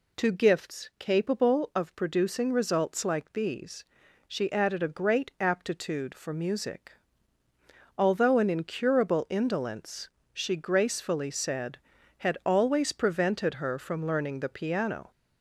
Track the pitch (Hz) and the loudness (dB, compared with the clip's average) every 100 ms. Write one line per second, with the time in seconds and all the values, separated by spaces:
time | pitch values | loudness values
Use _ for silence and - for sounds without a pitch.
0 | _ - 233 185 220 175 - - - _ | _ 0 0 6 6 6 0 -16 -16 _
1 | - 190 214 254 240 269 - 196 170 - | 0 0 2 2 4 4 0 -4 -4 -4
2 | 208 180 190 - 247 247 226 165 160 - | -2 0 0 0 0 0 0 0 0 -2
3 | 185 160 - 214 208 127 - - - _ | -2 -4 -4 -4 -4 -4 -12 -18 -20 _
4 | _ _ _ - 202 208 196 185 165 156 | _ _ _ -4 -2 0 0 0 -4 -2
5 | 196 233 277 _ 185 180 - 165 - 151 | 0 2 -2 _ 0 0 -4 -6 -6 -6
6 | 131 - - 160 170 208 - - - _ | -6 -10 -8 -4 -4 -4 -6 -10 -18 _
7 | _ _ _ _ _ _ _ - _ - | _ _ _ _ _ _ _ -20 _ 2
8 | 196 190 240 254 214 165 165 - 240 262 | 2 6 4 6 4 0 -4 -2 2 4
9 | 208 165 - 190 247 180 123 107 - - | 4 0 0 -2 0 -2 -4 -8 -12 -14
10 | - _ _ - - 175 156 185 226 - | -16 _ _ -8 -4 -4 2 2 2 -2
11 | - 160 143 - - 131 123 135 _ _ | -4 -4 -4 -6 -4 -4 -6 -10 _ _
12 | _ _ 185 170 - 185 247 285 285 - | _ _ -4 -2 2 4 4 2 0 0
13 | 214 170 180 208 175 131 139 131 - 165 | 0 2 0 2 -2 -2 -6 -6 -6 -4
14 | 160 156 147 135 139 - 160 175 220 78 | -2 -2 -2 -4 -6 -6 -4 -2 -2 -6
15 | - _ _ _ | -10 _ _ _